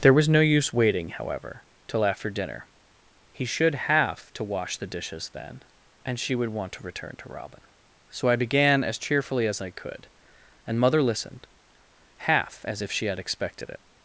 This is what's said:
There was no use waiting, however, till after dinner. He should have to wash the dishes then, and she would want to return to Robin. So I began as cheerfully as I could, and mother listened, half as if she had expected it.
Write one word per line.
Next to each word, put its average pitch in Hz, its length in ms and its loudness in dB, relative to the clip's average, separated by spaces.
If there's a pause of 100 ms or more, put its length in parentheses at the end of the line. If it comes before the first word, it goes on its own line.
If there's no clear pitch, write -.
There 135 120 10
was 151 140 6
no 156 120 6
use 151 360 4
waiting, 101 360 4
however, - 540 -8 (260)
till 110 160 0
after 101 240 -2
dinner. 92 380 -6 (640)
He 127 120 -4
should 160 300 0
have 135 480 0 (100)
to - 120 -4
wash 95 320 -4
the 101 100 -8
dishes 87 460 -8
then, - 280 -12 (440)
and 127 120 -4
she 131 180 -2
would 120 140 -2
want 104 240 -6
to - 100 -16
return - 360 -10
to - 140 -14
Robin. - 260 -14 (500)
So - 200 0
I 120 80 4
began 139 480 4
as 110 120 -4
cheerfully 135 480 0
as 107 160 -2
I 92 100 -8
could, - 360 -12 (580)
and 113 140 -2
mother 139 240 4
listened, 120 440 -2 (800)
half 151 360 0
as 107 200 -4
if 101 100 -4
she - 140 -2
had 95 120 -2
expected - 520 -8
it. - 100 -14 (240)